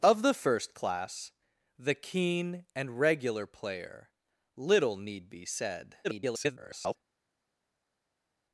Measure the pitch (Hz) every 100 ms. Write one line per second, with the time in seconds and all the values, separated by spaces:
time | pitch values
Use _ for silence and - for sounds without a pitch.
0 | 185 220 262 - 139 110 - - 101 90
1 | 92 - - _ _ _ _ - 131 -
2 | - 185 180 175 175 175 175 131 135 120
3 | 156 160 123 107 101 - 104 92 87 -
4 | - _ _ _ _ - 143 208 131 98
5 | 104 101 90 87 90 - 110 87 64 -
6 | 196 104 131 113 143 123 - - - -
7 | _ _ _ _ _ _ _ _ _ _
8 | _ _ _ _ _